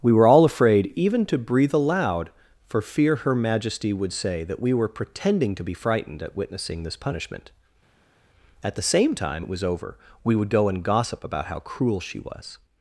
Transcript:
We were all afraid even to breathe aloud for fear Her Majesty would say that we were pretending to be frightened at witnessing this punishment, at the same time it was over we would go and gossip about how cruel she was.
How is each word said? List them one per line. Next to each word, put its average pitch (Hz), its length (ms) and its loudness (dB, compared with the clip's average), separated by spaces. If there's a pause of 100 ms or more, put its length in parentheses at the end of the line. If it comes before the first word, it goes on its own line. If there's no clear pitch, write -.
We 120 100 4
were 110 160 8
all 151 180 10
afraid 107 500 4
even 208 320 0
to 160 100 0
breathe 127 360 2
aloud 143 580 0 (360)
for 113 140 -2
fear 151 360 0
Her 131 180 -2
Majesty 113 580 -2
would 95 200 -4
say 87 300 -4
that 82 160 -8
we 123 140 0
were 117 140 0
pretending 160 680 -2
to - 80 -10
be 90 100 -6
frightened 90 500 -4
at 80 120 -12
witnessing 82 480 -8
this 80 120 -8
punishment, - 560 -10 (1120)
at - 120 -4
the 104 60 -6
same 226 320 2
time 80 320 -4
it - 80 -8
was 92 160 -6
over 90 340 -4 (260)
we 117 120 4
would 104 140 0
go 104 180 4
and 92 160 -4
gossip 107 400 -2
about 80 220 -6
how 78 140 -8
cruel 113 400 -2
she - 200 -12
was. - 400 -14 (220)